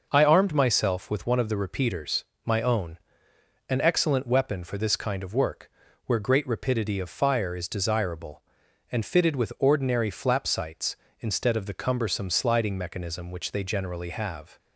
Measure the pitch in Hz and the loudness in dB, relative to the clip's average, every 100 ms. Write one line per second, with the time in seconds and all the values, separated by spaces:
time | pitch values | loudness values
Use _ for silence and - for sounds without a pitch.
0 | _ 143 147 170 196 151 131 - 101 92 | _ 4 8 6 6 4 4 4 2 0
1 | - 107 - 123 110 104 98 - 127 90 | -2 -4 0 0 2 -2 -2 0 -2 -2
2 | 76 - - _ - 113 120 113 85 85 | -4 -6 -6 _ -2 0 2 0 -2 -10
3 | _ _ _ _ _ _ - 131 165 - | _ _ _ _ _ _ -4 0 2 2
4 | 160 135 120 127 - 95 87 101 107 - | 0 0 2 0 2 -6 -4 -4 -2 -2
5 | 110 95 92 113 113 - - _ _ _ | -2 -4 -2 0 0 -2 -18 _ _ _
6 | - 117 104 131 135 113 131 117 107 98 | -2 0 2 2 2 -4 0 0 0 -2
7 | 90 - 139 131 92 90 87 104 104 110 | -4 0 2 2 -2 -4 -6 -4 0 0
8 | 95 80 78 76 _ _ _ _ _ 123 | 0 -4 -10 -14 _ _ _ _ _ -4
9 | - 180 170 139 110 - 135 147 131 123 | 0 2 2 0 -2 2 2 4 2 0
10 | 110 - 127 131 - - 80 - - - | 0 0 0 0 0 -4 -4 -6 -8 -8
11 | _ _ 113 - 123 110 98 - - 127 | _ _ -4 0 0 0 -2 -4 -2 0
12 | 110 - 95 - 123 117 107 95 90 92 | -2 -2 -2 -2 2 2 0 -2 -4 -6
13 | 85 87 87 90 - 104 95 98 95 87 | -6 -8 -8 -8 -6 -4 -2 -4 -4 -6
14 | 87 98 104 80 78 - _ | -6 -4 -6 -6 -12 -20 _